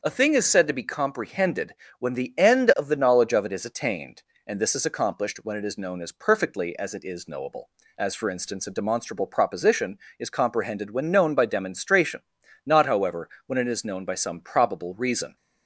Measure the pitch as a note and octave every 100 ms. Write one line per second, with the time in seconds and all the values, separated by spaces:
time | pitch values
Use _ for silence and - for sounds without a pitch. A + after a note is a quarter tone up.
0 | D3+ - C#4+ C#4+ - F#3+ D3+ C3 A2 -
1 | C#3 C#3 G#2+ - F#3 F#2 D2+ - - _
2 | B2 B2 B2+ - G3 B3+ B3 - C#3+ C#3+
3 | C3 B2 A#2 A2+ G2 F#2 A#2+ - C3 F2+
4 | C2+ - _ _ - G2+ G#2+ - D#3 -
5 | A2+ F2+ G#2 - A2 G#2 G2+ G#2 F#2+ F2+
6 | E2+ - - G#3+ E3+ G2 F2 - F#2+ G2+
7 | E2+ F2 - C#2+ C2+ A#1+ - _ _ -
8 | G2+ - G#2+ F#2 - G2 - G2 G#2 A#2
9 | - G2+ F#2+ - G2 F#2+ F#3+ A#3 F#2+ G2
10 | - _ A#2 - B2 A#2+ G#2 G#2 G2+ A#2
11 | D#3 G3 D#3+ C3+ A#2 G2+ F#2+ F2+ - F#3+
12 | E3 - _ _ _ _ - D#3 C#3+ G#2+
13 | F#2 E2+ D#2+ - - B2+ B2 A#2 G#2+ F#2+
14 | F#2 F#2 - E2+ - C#3 A#2 F#2 F2 F#2
15 | B2+ A#2 C#2+ _ _ _